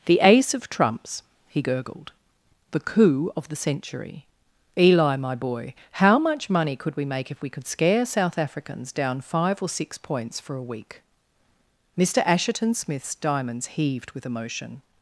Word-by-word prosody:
"The 170 - +6
ace 255 +8 +8
of 255 - -8
trumps," - - -1 0.3
he 150 - -2
gurgled; 130 -2 -5 0.6
"the - - -1
coup 180 -7 +3
of 160 0 -7
the 150 - -7
century. 145 -1 -6 0.5
Eli, 170 -6 +7
my 130 -1 -4
boy, 125 0 -6 0.2
how 200 +5 +7
much 305 -7 -1
money 160 -7 +1
could 155 -2 -7
we 145 - -3
make 135 0 -5
if 145 - -14
we 140 - -6
could 135 0 -13
scare 200 - +2
South 200 -9 -1
Africans 140 -4 -6
down 135 -3 -2
five 175 +8 -1
or 185 - -3
six 160 -1 -5
points 120 -7 -6
for 145 - -10
a 130 -1 -8
week?" 115 -4 -13 0.9
Mister 180 0 +3
Asherton 225 +6 +2
Smith's 150 - -5
diamonds 130 -5 -3
heaved 135 -6 -4
with 135 - -12
emotion. 120 +1 -8
150 Hz, 165 wpm, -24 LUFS, 130-180 Hz, 0.9 s, ace